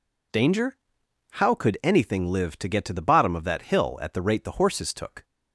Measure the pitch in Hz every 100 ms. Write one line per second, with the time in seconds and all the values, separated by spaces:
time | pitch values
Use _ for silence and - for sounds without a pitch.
0 | _ _ _ 110 135 196 254 _ _ _
1 | _ _ _ - 214 240 120 98 156 202
2 | 113 95 87 95 85 - 98 104 - 87
3 | 80 160 110 85 85 82 - 190 69 64
4 | 71 - 92 110 - - 190 - - -
5 | - - _ _ _